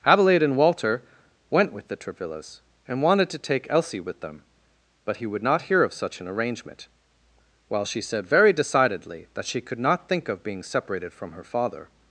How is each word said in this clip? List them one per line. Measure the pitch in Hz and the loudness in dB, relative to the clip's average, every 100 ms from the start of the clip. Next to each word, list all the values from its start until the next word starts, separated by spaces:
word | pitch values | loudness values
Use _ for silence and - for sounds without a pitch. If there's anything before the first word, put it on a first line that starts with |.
Adelaide | 139 196 190 180 | 8 6 8 6
and | 151 131 | 2 4
Walter | 156 165 110 123 - _ _ _ _ | 2 2 -2 -2 -6 _ _ _ _
went | 165 - | 0 0
with | 104 - | -4 -10
the | |
Travillas, | 101 - 90 87 78 - - _ _ - | -10 -10 -8 -10 -10 -14 -20 _ _ -8
and | 127 | 0
wanted | 156 196 180 | 2 2 0
to | 156 | -4
take | - 135 - | -4 -4 0
Elsie | 156 165 101 | 0 0 -8
with | 87 - | -8 -10
them, | 80 76 _ _ _ _ _ _ | -12 -14 _ _ _ _ _ _
but | - 101 | -8 -6
he | 113 | -6
would | 101 | -2
not | 117 165 | 0 0
hear | - 190 | 0 2
of | 117 | 2
such | - 95 - | 0 -8 -8
an | 90 | -8
arrangement; | 101 117 117 - - - _ _ _ _ _ _ _ _ | -4 -4 -6 -12 -20 -20 _ _ _ _ _ _ _ _
while | 104 | -4
she | 101 117 | -4 -6
said | - 110 | -4 -6
very | 92 156 214 | 2 6 6
decidedly | 165 - 139 127 92 80 82 - | 4 2 4 4 0 -10 -16 -12
that | - | -10
she | 98 127 | -6 -8
could | - 117 | -6 -2
not | 131 175 - | 0 -2 -2
think | 180 143 | -4 -4
of | 98 | -8
being | 104 95 | -8 -10
separated | - 131 - 95 87 | -6 -6 -4 -8 -8
from | - 90 | -12 -14
her | 82 | -14
father. | - 120 120 78 85 _ _ | -6 -4 -4 -6 -20 _ _